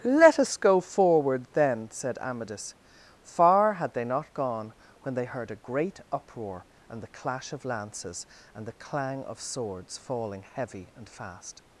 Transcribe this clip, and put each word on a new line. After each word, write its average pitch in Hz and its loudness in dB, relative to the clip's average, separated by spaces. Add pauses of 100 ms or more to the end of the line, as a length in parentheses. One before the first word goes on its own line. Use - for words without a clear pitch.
Let 294 8
us - 2
go 190 6
forward 147 2
then! 120 2
said - -6
Amadis. 113 -8 (480)
Far 196 4
had 170 -4
they 120 -4
not 127 -4
gone 113 -4 (300)
when 135 -6
they 123 -4
heard 117 -10
a 107 -8
great 147 -6 (120)
uproar 101 -8 (240)
and 113 -12
the 107 -14
clash - -8
of 139 -14
lances 104 -8 (300)
and 107 -12
the 113 -10
clang 135 -8
of - -12
swords 98 -10
falling 110 -8
heavy 101 -12
and 113 -18
fast. - -16 (200)